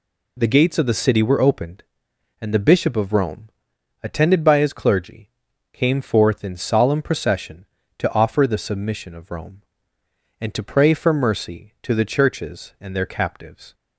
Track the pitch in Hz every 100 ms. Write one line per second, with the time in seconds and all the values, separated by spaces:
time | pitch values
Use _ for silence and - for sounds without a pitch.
0 | _ _ _ - 117 135 170 - 127 113
1 | - 113 110 139 135 139 85 87 _ _
2 | _ _ _ _ 107 107 104 180 143 117
3 | 98 104 87 82 110 _ _ _ _ _
4 | 113 - 156 180 156 147 147 - 123 98
5 | 87 98 107 _ _ _ _ _ 127 135
6 | - 110 107 104 98 87 - 110 127 151
7 | - 160 117 95 - 78 _ _ _ _
8 | 113 107 113 - 135 107 - 98 104 107
9 | 92 85 87 85 90 98 _ _ _ _
10 | _ _ _ _ 110 - 104 - 147 156
11 | 170 156 123 104 - 85 95 _ - 110
12 | 107 - 139 - 78 85 - _ 98 92
13 | 95 - 90 - 80 - - _ _